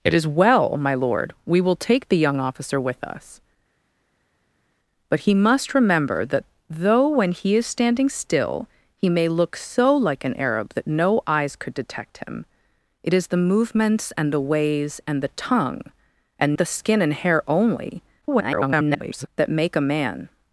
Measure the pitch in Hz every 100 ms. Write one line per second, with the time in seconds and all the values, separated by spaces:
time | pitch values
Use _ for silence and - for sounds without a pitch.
0 | 175 165 156 147 202 247 135 147 139 131
1 | 127 98 - - - 175 180 180 - 254
2 | - 180 151 139 131 - 135 139 127 127
3 | - - - - _ _ _ _ _ _
4 | _ _ _ _ _ _ _ _ _ _
5 | _ 160 - 196 208 269 - 269 220 165
6 | 143 85 120 139 - _ _ 160 190 233
7 | 285 285 185 175 196 214 240 - 240 240
8 | 269 - - 151 113 69 - _ _ _
9 | 185 170 165 165 175 - - - 254 285
10 | 196 139 135 - 135 110 104 - - 156
11 | 180 220 - 151 143 - - - 123 -
12 | - - - 57 - _ _ _ _ _
13 | - 185 175 180 175 202 233 220 220 220
14 | - - 151 143 139 151 151 147 147 -
15 | - 143 135 - - 247 135 - - _
16 | _ _ _ - 143 147 170 - - 220
17 | 160 147 180 160 - 160 226 156 - -
18 | _ _ - 262 - - 139 156 147 143
19 | - - - - 147 156 170 156 139 151
20 | 131 69 - _ _